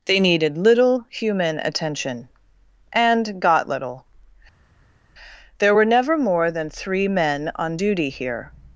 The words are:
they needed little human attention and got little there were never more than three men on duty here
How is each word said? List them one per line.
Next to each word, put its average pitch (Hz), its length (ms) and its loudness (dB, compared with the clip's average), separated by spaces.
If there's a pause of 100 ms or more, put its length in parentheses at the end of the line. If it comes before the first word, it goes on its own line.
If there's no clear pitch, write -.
they 190 140 2
needed 160 380 2
little 233 520 4
human 185 500 -2
attention 135 680 -8 (640)
and 226 480 0
got 165 260 2
little 131 380 -8 (1500)
there 208 160 4
were 214 100 6
never 254 320 2
more 175 340 0
than 160 200 -6
three 196 360 -4
men 156 500 -2
on 165 200 -4
duty 175 360 -2
here 123 420 -10 (240)